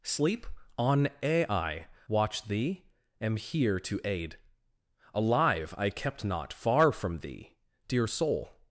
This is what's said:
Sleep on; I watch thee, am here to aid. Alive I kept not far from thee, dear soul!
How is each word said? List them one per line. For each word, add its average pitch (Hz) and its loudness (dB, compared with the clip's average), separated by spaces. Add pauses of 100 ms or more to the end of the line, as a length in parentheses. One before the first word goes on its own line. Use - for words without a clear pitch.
Sleep 196 0 (320)
on; 139 4 (140)
I 95 0 (200)
watch 107 0
thee, 113 -2 (340)
am 110 0
here 107 0
to 98 -4
aid. 87 -4 (760)
Alive 110 2
I 104 0
kept - -6
not 87 -4
far 135 4
from 85 -4
thee, 65 -14 (320)
dear 120 2
soul! 113 -2 (200)